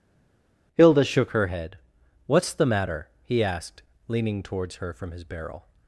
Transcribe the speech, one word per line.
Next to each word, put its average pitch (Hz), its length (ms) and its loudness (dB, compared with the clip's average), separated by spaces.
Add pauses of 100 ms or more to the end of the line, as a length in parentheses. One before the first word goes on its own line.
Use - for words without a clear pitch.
(760)
Hilda 156 280 8
shook - 280 0
her 104 160 2
head. 87 320 -10 (480)
"What's 160 260 0
the 151 140 2
matter?" 95 420 -2 (140)
he 120 200 0
asked, 90 380 -6 (260)
leaning 110 360 -4
towards 92 320 -8
her 87 180 -10
from 87 200 -12
his 87 100 -14
barrel. 82 420 -12 (240)